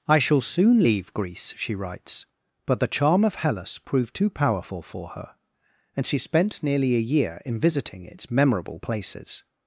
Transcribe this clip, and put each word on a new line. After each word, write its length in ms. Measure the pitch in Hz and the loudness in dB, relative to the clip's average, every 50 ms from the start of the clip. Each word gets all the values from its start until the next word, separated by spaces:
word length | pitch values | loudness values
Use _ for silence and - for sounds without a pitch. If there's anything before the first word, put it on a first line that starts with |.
| _ | _
"I 100 | - 151 | 4 4
shall 240 | 151 - - 156 135 | 4 4 4 2 2
soon 420 | 123 - - 170 196 226 247 226 | 2 0 2 4 4 6 6 6
leave 300 | 185 123 110 98 90 - | 6 4 4 2 -2 -6
Greece," 420 | _ - 98 90 90 - - - - | _ -6 -6 -4 -6 -6 -6 -6 -6
she 180 | - - - 107 | -6 -6 -6 -4
writes; 500 | 95 98 90 90 - _ - - - - _ _ _ _ _ _ _ _ | -6 -6 -8 -8 -8 _ -8 -8 -8 -10 _ _ _ _ _ _ _ _
but 140 | - 131 104 | -2 0 0
the 80 | 131 | 0
charm 380 | - - - 143 147 170 190 214 | -2 0 0 2 4 4 4 4
of 100 | 214 - | 2 0
Hellas 420 | - - 156 113 95 87 - - | 0 -2 -2 -2 -2 -4 -8 -8
proved 360 | - _ - - 131 123 - _ | -8 _ -2 0 0 0 0 _
too 160 | - 196 214 | -2 -2 -2
powerful 520 | _ - 147 127 107 90 - - 101 87 | _ 0 2 2 2 0 -4 -6 -8 -10
for 280 | - - - 95 87 85 | -8 -10 -10 -10 -10 -10
her, 260 | - - - - - _ _ _ _ _ _ _ _ _ _ _ _ | -10 -12 -12 -12 -16 _ _ _ _ _ _ _ _ _ _ _ _
and 100 | - 131 | -4 -2
she 140 | - - 131 | 0 -2 -2
spent 420 | - - - 160 185 214 - - | -2 0 2 2 2 2 -2 -4
nearly 320 | - 143 139 143 135 127 123 | -2 0 0 2 2 2 2
a 60 | 117 | 0
year 420 | 113 117 143 151 117 82 82 - - | 0 2 2 2 2 0 -4 -8 -6
in 160 | 135 117 110 | -6 -2 2
visiting 460 | 127 170 160 143 - - - 92 90 | 2 2 2 0 -4 -6 -10 -10 -14
its 240 | 85 - 90 - - | -16 -10 -10 -8 -2
memorable 480 | 117 131 143 139 113 92 82 - 80 | 2 2 4 4 2 0 -2 -6 -10
places. 640 | 87 - - 117 107 95 - - - - - - - _ _ _ _ _ | -8 -6 -6 -4 -4 -4 -4 -6 -6 -8 -10 -10 -10 _ _ _ _ _